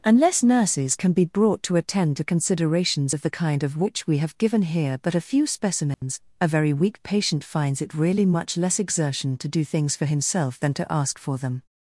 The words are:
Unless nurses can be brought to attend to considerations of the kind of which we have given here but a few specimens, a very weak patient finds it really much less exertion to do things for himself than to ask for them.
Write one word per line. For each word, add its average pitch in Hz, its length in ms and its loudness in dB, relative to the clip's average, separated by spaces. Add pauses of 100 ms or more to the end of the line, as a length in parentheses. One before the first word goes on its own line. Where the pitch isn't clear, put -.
Unless 277 380 4
nurses 214 540 2
can 180 180 0
be 180 120 4
brought 202 360 0
to - 140 -2
attend 170 420 0
to 156 60 -4
considerations 160 880 0
of 151 80 -2
the 160 100 -2
kind 151 360 0
of 143 140 -4
which - 280 -4
we 151 140 2
have 156 180 -4
given 220 240 2
here 156 400 0
but 170 140 -2
a 170 60 2
few 285 260 0
specimens, 143 760 -4 (180)
a 180 80 2
very 151 240 2
weak 165 300 0
patient 190 420 -2
finds 143 380 -2
it 151 140 -8
really 185 300 2
much 170 320 0
less 175 220 0
exertion 143 580 -2
to - 100 -8
do 151 180 0
things 151 300 0
for 156 100 -2
himself 143 560 -2
than 143 140 0
to 165 200 -4
ask 147 240 -2
for 139 200 -6
them. 127 260 -6 (260)